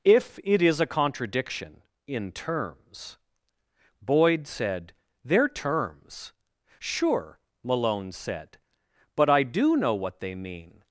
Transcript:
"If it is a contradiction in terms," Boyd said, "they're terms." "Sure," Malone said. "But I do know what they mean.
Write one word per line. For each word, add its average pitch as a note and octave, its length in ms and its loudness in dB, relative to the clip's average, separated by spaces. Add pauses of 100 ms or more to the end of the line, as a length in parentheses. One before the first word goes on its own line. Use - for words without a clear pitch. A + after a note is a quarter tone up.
"If A3 400 6
it G3 180 2
is E3 180 4
a D#3+ 80 2
contradiction B2+ 960 -4 (240)
in G#2+ 260 -6
terms," - 840 -10 (840)
Boyd D#3 460 2
said, F#2 480 -6 (300)
"they're G3+ 240 2
terms." B2 840 -6 (480)
"Sure," A2 600 -2 (240)
Malone A2+ 480 0
said. - 480 -10 (560)
"But D3 140 4
I C#3+ 140 6
do G#3 320 0
know C#3+ 200 0
what F#2+ 240 -6
they F#2 160 -8
mean. F2+ 560 -12